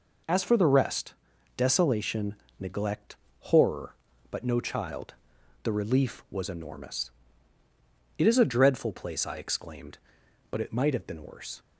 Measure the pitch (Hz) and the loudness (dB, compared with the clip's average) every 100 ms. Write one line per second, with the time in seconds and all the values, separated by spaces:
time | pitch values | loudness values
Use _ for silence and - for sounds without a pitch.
0 | _ _ - 185 - 233 165 135 - - | _ _ -2 -2 2 4 6 6 4 -4
1 | - _ _ _ _ - 127 - 165 110 | -8 _ _ _ _ -2 2 4 2 2
2 | - 113 104 104 _ _ 95 98 104 107 | -2 -2 -4 -6 _ _ -6 -4 -4 -4
3 | _ - _ _ - 165 113 73 69 _ | _ -20 _ _ 4 6 6 0 -10 _
4 | _ _ _ - 123 120 - 123 85 71 | _ _ _ -6 -2 -2 -2 -6 -4 -8
5 | - - _ _ _ _ 117 104 104 131 | -10 -16 _ _ _ _ -4 -2 0 2
6 | 131 - _ 98 92 87 78 71 69 - | 0 -4 _ -6 -6 -8 -10 -12 -10 -8
7 | - _ _ _ _ _ _ _ _ _ | -10 _ _ _ _ _ _ _ _ _
8 | _ - 175 240 175 120 135 131 113 - | _ 0 2 4 4 6 4 4 -6 -6
9 | 87 80 - 78 78 - 82 76 73 - | -8 -6 -6 -6 -6 -8 -8 -12 -14 -18
10 | _ _ _ _ _ 110 107 113 147 127 | _ _ _ _ _ -6 -2 0 0 0
11 | - 82 76 - - - _ | -6 -12 -12 -14 -14 -14 _